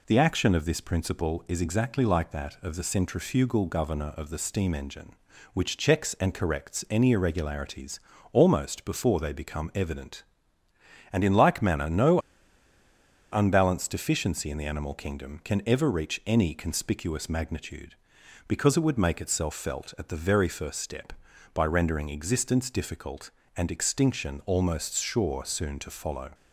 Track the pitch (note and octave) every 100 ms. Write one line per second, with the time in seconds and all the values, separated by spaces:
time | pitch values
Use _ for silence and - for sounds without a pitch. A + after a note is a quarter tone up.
0 | - A2+ D#3+ - A#2+ E2+ D#2+ E2 - E2+
1 | - - D#2+ E2+ - F2 E2+ G2 A#2 C#3
2 | A#2 F2 E2 D#2 C#2+ - F2+ D2+ - G2+
3 | F2+ F2+ - B2+ B2+ A2+ F2+ E2+ D#2 D#2
4 | D2 D2+ D2+ D#2 - G#2+ F#2 D#2+ C#2 -
5 | - - _ - - - - - - D3+
6 | - - F#2+ - F2 D2 - - - A2
7 | B2+ A2 F2+ E2+ D2+ D2 C#2+ - C2 -
8 | _ - - A#2 F3+ F#2 C#2+ - - F2+
9 | B2+ F2 D2+ C2 - D#2 D#2+ G2 F2 C#2+
10 | C2 - _ _ _ _ _ _ _ -
11 | - F#2+ G2 G2 D#3 - G#2 D2+ D2+ E2+
12 | C#3+ F3+ - _ _ _ _ _ _ _
13 | _ _ _ G#2 G2+ G2 F#2 F2+ - -
14 | - D#3 G2+ D#2+ D#2 D2+ D2+ D2+ D2 C#2
15 | D2+ C#2+ C2+ D2+ - G2+ G#2+ B2+ D#3 F2
16 | D#2 - - A2+ F2 C#2+ E2 - - G#2+
17 | E2+ D#2 - D#2+ D#2 D#2+ - D2 D2 -
18 | _ _ - - - G#2 C#3+ E3+ D#3+ B2
19 | E2+ E2 - - D#2 - E2 C2+ - -
20 | - D#2+ E2+ G#2 F2 - D2 - - -
21 | - - - - - - D#2 F2 E2 D#2
22 | D2 D2+ D#2+ B2 - B2+ B2+ G#2 - -
23 | C#2 C#2+ - _ _ - F2 E2 - -
24 | C3+ - C#2+ C#2 - F#2 F2+ D#2+ - -
25 | - A#2 F2+ C2+ C2 - D2+ C#2+ - -
26 | D#2+ C2+ C2+ - _